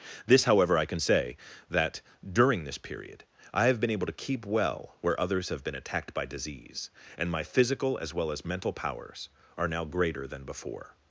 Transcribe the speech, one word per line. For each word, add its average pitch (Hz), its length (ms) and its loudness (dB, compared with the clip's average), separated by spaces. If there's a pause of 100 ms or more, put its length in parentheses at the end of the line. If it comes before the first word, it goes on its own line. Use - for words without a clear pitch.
(240)
This, 127 200 8
however, 90 320 6
I 80 80 4
can 87 140 -4
say, 69 380 2 (320)
that, 82 320 0 (220)
during 101 400 4
this 69 140 -8
period, 50 480 -14 (280)
I 107 140 4
have 127 120 2
been 113 100 2
able 98 180 0
to 85 60 -6
keep 123 320 -6
well 101 560 -2
where 85 180 0
others 90 300 0
have 73 140 -4
been 73 120 -6
attacked 76 380 -6
by 71 120 -4
disease, 71 640 -10 (280)
and 87 120 -2
my 80 140 -2
physical 127 540 2
as 80 160 -6
well 82 180 0
as 76 140 -6
mental 95 280 -4
powers - 560 -8 (280)
are 87 100 0
now 82 180 -2
greater 78 420 0
than 69 180 -10
before. 58 500 -10 (160)